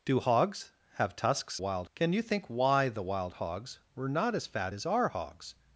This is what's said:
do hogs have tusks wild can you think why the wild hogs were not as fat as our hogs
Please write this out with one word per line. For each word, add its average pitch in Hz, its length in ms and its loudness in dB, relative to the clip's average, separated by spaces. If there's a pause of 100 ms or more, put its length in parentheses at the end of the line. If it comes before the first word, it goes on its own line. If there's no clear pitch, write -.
do 131 160 2
hogs 131 520 2 (220)
have 104 220 0
tusks - 460 -2
wild 92 380 -2
can - 180 0
you 214 80 2
think 208 260 -2
why 135 420 4
the 107 140 -4
wild 92 320 -2
hogs 95 440 -6 (160)
were 131 140 -6
not 202 260 0
as - 120 -4
fat 95 280 -4
as 101 140 -8
our 226 240 2
hogs - 440 -8 (220)